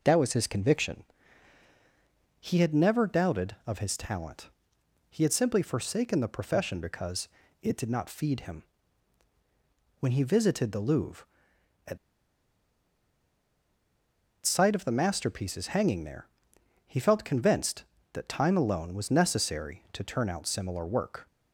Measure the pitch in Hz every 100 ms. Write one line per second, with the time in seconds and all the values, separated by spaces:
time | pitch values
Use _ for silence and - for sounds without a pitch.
0 | - 165 127 123 - 104 104 151 - -
1 | - _ _ - - - _ _ _ _
2 | _ _ _ _ - 175 170 151 180 226
3 | 208 165 185 107 92 - - 101 104 -
4 | - 95 80 69 - _ _ _ _ _
5 | _ - 156 - 247 220 156 120 - 208
6 | 240 170 117 - 110 107 - 90 85 -
7 | 90 90 - _ _ _ 214 - 113 120
8 | - - 151 131 - 80 _ _ _ _
9 | _ _ _ _ _ _ _ _ _ _
10 | 135 131 131 208 214 151 117 101 107 151
11 | 87 - - _ _ _ _ _ - 90
12 | _ _ _ _ _ _ _ _ _ _
13 | _ _ _ _ _ _ _ _ _ _
14 | _ _ _ _ - - 196 208 - 120
15 | 185 190 110 - 98 - - 190 208 92
16 | 76 67 - _ _ _ _ _ _ 131
17 | 202 214 - 135 147 156 - - _ _
18 | _ 104 - - 147 196 117 90 85 95
19 | - 139 175 107 - 78 76 - _ -
20 | 98 - 110 85 - - 92 90 85 117
21 | 78 - - _ _